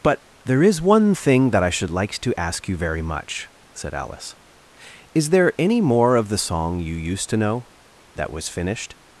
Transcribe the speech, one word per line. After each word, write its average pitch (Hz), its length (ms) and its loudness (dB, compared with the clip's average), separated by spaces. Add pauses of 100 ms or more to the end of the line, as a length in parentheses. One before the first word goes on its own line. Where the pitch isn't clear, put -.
But - 200 0 (220)
there 131 180 4
is 185 180 4
one 208 340 4
thing 131 360 4
that 101 120 4
I 90 60 2
should 90 200 -4
like 92 300 -4
to - 200 -2
ask 85 280 -6
you 92 100 -4
very 80 240 -4
much," - 500 -8 (220)
said - 200 -10
Alice." - 420 -12 (800)
Is 151 160 0
there 180 300 4
any 220 220 2
more 120 340 4
of 110 140 0
the 104 80 -2
song 87 420 -2
you 82 160 -6
used 82 340 -6
to 113 80 -2
know, 110 300 -2 (480)
that - 160 -6
was 80 160 -10
finished - 480 -6 (240)